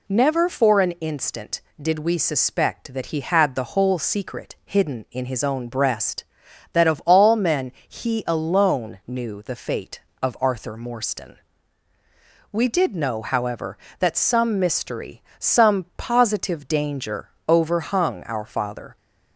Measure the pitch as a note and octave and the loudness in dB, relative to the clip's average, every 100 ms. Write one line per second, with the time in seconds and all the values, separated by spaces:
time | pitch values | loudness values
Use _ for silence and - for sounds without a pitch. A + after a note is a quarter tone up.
0 | _ G3 C#4 D#4 F4 - G#3+ G3+ F#3 E3+ | _ 2 2 2 -2 4 4 6 2 -2
1 | D#3+ D3 - - G#2+ - _ - D3+ D#3 | -6 -4 -6 -8 -10 -12 _ -6 -2 -2
2 | D#3 F3 - D3 - - C#3+ - - C3 | 0 -2 0 -2 -2 0 0 -2 -10 -8
3 | - D3 - E3+ D3 B2+ B2 - G3 F#3 | -4 -6 0 2 2 0 -2 0 2 0
4 | - G3+ F#3 - - - _ G3 D#3 A#2+ | -2 -4 -6 -10 -12 -20 _ 0 0 -4
5 | - B2+ B2 B2+ C#3 C3+ A#2+ B2+ C#3 A2 | -6 -6 -4 -2 -2 -2 -4 2 2 2
6 | - - - _ - - - E3 D#3+ D3+ | -4 -8 -16 _ -20 -20 -2 2 2 2
7 | - F#3 G#3+ A3+ F#3 D3 C3 - _ - | 6 6 8 4 2 0 -2 -10 _ -6
8 | A#3 A3+ - D#3+ D#3+ F#3+ G3 C#3 A2 G2 | -2 -2 0 -2 2 2 4 2 -4 -12
9 | - B2+ A#2+ G#2 G#2+ A#2+ - B2 F#2+ - | -8 -6 -6 -8 -8 -8 -4 -4 -4 -18
10 | _ _ C3 A#2 C3 A#2+ A#2+ A2 A#2+ A#2+ | _ _ -6 0 -2 -2 -8 -8 -8 -6
11 | - - C2 - _ _ _ _ _ _ | -8 -8 -14 -20 _ _ _ _ _ _
12 | _ _ _ _ _ G#3 B3 D#4+ F#4 F#3+ | _ _ _ _ _ -2 0 2 0 0
13 | C#3 A2+ A2 B2+ B2 A#2+ G2+ - - - | -2 -2 -2 -2 -2 -4 -8 -10 -20 -2
14 | F3 - - A#3 A#3 G3+ F3+ - - A#2 | -2 0 0 2 2 0 0 -2 -6 -8
15 | C2+ D#2 _ _ - - A3 G3+ F3 - | -8 -14 _ _ 0 4 6 4 -4 -12
16 | - A#3+ A#3 G#3 - D#3+ C#3+ D3+ D3 C#3+ | 0 2 4 2 -4 -6 -2 -2 0 -4
17 | A2 G#2 - _ - E3 D#3 E3+ - G3 | -4 -6 -8 _ 4 4 4 -2 0 0
18 | D#3 F#2+ - A2 G#2+ A#2+ G#2 A2+ - - | 0 -2 -6 -6 -4 -4 -4 -6 -10 -20
19 | _ _ _ | _ _ _